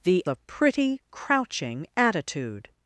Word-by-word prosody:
The 180 0 +3
A 135 - -1
pretty 275 -2 +2
crouching 165 - -1
attitude. 140 - 0
180 Hz, 105 wpm, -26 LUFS, -, -, The